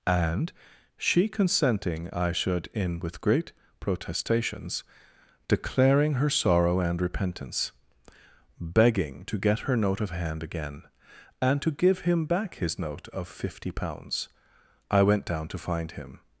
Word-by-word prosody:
And 90 - +1 0.5
she 180 +4 +4
consenting 120 - +1
I 90 0 0
should, 90 -1 -1
in, 90 -6 -2
with 85 -1 -7
great - - +2 0.3
protestations, 115 0 -2 0.6
declaring 140 +3 +4
her 140 +3 +2
sorrow 85 -7 +4
and 85 0 0
repentance, 90 -6 -2 0.9
begging 90 - +3
to 105 - -3
get 105 +2 +2
her 130 - +1
note 100 -4 +1
of 105 -4 -2
hand 80 -2 -4
again, 75 -3 -7 0.6
and 135 +2 +3
to 160 - +1
give 180 +5 +3
him 170 -1 +2
back 180 +4 -1
his 85 -2 -2
note 75 -5 -6
of - - -6
fifty - - -7
pounds, - - -4 0.6
I 100 -1 +6
went 105 0 +4
down 80 -2 -3
to - - -6
find 85 -1 -4
him. - - -12
95 Hz, 140 wpm, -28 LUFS, 85-130 Hz, 0.9 s, I